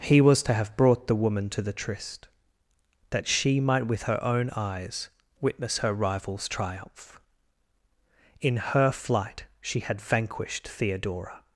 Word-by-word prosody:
He 145 -1 +7
was 140 -1 +8
to 125 - +2
have 110 -1 -2
brought 125 -1 +5
the 115 - +2
woman 105 -2 0
to 105 - -2
the 100 -1 -5
tryst, - - -8 0.8
that - - -2
she 135 0 +4
might, 130 -2 +2
with 115 -2 -2
her 110 - -1
own 120 0 +1
eyes, 95 -4 -5 0.3
witness - - -1
her 110 - +1
rival's 95 -1 -3
triumph. 95 0 -8 1.2
In 130 -4 +2
her 135 +5 +3
flight 120 -5 -3 0.2
she - - -3
had 100 - -5
vanquished 110 +1 -2
Theodora. 95 -2 -5
110 Hz, 145 wpm, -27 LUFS, 100-125 Hz, 1.2 s, was